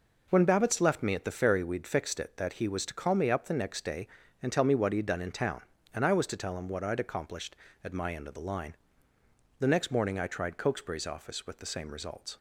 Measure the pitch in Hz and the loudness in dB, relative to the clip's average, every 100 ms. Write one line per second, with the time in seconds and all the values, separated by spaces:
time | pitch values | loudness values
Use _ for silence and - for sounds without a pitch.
0 | _ _ _ 185 175 190 233 - 175 - | _ _ _ 6 8 6 4 4 4 4
1 | 107 95 - - 123 95 85 90 - 143 | 0 0 -2 2 4 4 2 -4 0 0
2 | - - - - 90 - 107 95 - - | 0 -6 -6 -4 -6 -2 -2 -2 -6 -4
3 | 175 190 135 120 - 160 95 - - 78 | 0 2 2 0 0 -4 -2 -6 -6 -6
4 | - - - _ 127 139 135 135 101 104 | -10 -16 -20 _ -2 2 4 4 4 2
5 | 104 87 90 - 117 67 - _ _ 113 | 0 -2 -4 -2 -4 -4 -12 _ _ -2
6 | 147 190 - 104 98 90 92 92 98 117 | 2 2 0 -4 -4 -4 -4 -4 -2 -2
7 | - 92 78 87 - - - _ 87 90 | -2 -6 -6 -10 -10 -14 -20 _ -8 -4
8 | 87 80 73 73 87 95 78 - _ _ | -4 -6 -10 -8 -6 -6 -6 -12 _ _
9 | _ _ _ _ _ _ 135 175 - 123 | _ _ _ _ _ _ 2 2 2 0
10 | 101 95 90 - 87 87 143 131 - 80 | 0 0 -4 -2 -4 0 0 0 -8 -6
11 | 82 76 - - - - - - 78 73 | -6 -8 -10 -12 -12 -12 -8 -8 -8 -8
12 | 82 - - - | -10 -10 -14 -14